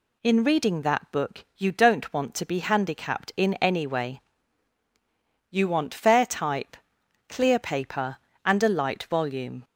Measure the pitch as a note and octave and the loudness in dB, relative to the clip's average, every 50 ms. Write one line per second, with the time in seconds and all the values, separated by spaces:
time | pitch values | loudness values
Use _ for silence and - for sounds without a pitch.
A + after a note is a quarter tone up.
0 | _ _ _ _ - A#3 A3+ A3+ A3+ C#4+ D#4 D#4 - G#3+ F3 D#3 C#3+ D3 D3 - | _ _ _ _ 0 2 4 4 4 4 2 2 2 0 -2 0 -2 -2 -2 -2
1 | - _ - D3 C#3 - - - - _ _ _ F#3+ F#3+ F3 - A3+ A#3+ G#3+ C#3+ | -4 _ -4 -4 -4 -4 -8 -18 -20 _ _ _ -2 -2 2 6 4 4 4 2
2 | - - - D3 C#3 A#2 - - E3+ - F3+ F3+ E3 - G#3+ G#3 G3 F3 D3+ - | -4 -6 -4 -4 -6 -4 -8 -10 -6 -4 -4 -4 -2 0 0 0 0 -2 -4 -8
3 | - - A#2+ - - - - - F#3+ F#3+ F#3+ - - F#3 F#3 E3+ D3+ C3+ C3+ B2+ | -6 -6 -6 -6 -6 -8 -4 -2 0 0 0 0 0 0 0 -2 -4 -4 -4 -4
4 | B2 B2 B2+ - _ _ _ _ _ _ _ _ _ _ _ _ _ _ _ _ | -4 -6 -10 -14 _ _ _ _ _ _ _ _ _ _ _ _ _ _ _ _
5 | _ _ _ _ _ _ _ _ _ _ - F#3+ G3 F#3 F3 D#3+ D3+ C3 - - | _ _ _ _ _ _ _ _ _ _ -2 -2 0 0 0 -2 -2 -4 -10 2
6 | - A3 A3+ A#3+ B3 - - - D#3+ D3 C#3+ C#3 - _ - - _ _ _ _ | 4 6 6 6 4 0 -4 -4 -4 -2 -2 -4 -6 _ -16 -20 _ _ _ _
7 | _ _ _ _ _ _ - - B3+ B3+ B3 A#3+ - - D#3 C#3 C3+ _ - C#3 | _ _ _ _ _ _ -4 0 2 2 2 2 0 -4 -4 -4 -4 _ -6 -6
8 | C3 C3 C#3 _ _ _ _ _ _ F#3+ G3 G3+ G#3+ A3 G3 D#3 C#3 C3+ - - | -6 -6 -8 _ _ _ _ _ _ 0 2 4 4 2 2 0 -2 -2 -4 -8
9 | - _ E3+ E3 D#3+ D3 C3+ C3 B2+ B2 B2 B2+ A#2+ _ _ | -6 _ -2 -2 -2 -2 -6 -8 -8 -10 -12 -14 -16 _ _